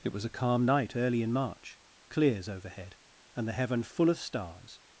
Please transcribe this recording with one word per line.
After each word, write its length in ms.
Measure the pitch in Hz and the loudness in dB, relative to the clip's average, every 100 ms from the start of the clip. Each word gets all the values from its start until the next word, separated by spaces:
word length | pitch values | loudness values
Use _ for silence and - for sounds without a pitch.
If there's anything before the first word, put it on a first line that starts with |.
It 80 | - | -4
was 140 | 104 | -4
a 40 | 113 | -6
calm 360 | - 123 123 | -2 2 4
night 300 | 123 139 110 | 4 4 2
early 260 | 120 123 120 | 0 2 2
in 100 | 113 | 2
March, 480 | 127 127 87 - - - - - | 0 -2 -6 -16 -20 -20 -20 -6
clears 400 | - 151 104 92 | 2 4 2 -4
overhead, 480 | 95 92 - 95 - - - - | -8 -10 -12 -14 -16 -20 -20 -10
and 120 | - 113 | -4 -2
the 60 | |
heaven 300 | 110 123 120 | -2 0 0
full 260 | 113 - 170 | -2 2 2
of 80 | 170 | 2
stars. 640 | - 117 87 87 - - - - | -4 -6 -6 -12 -18 -20 -20 -20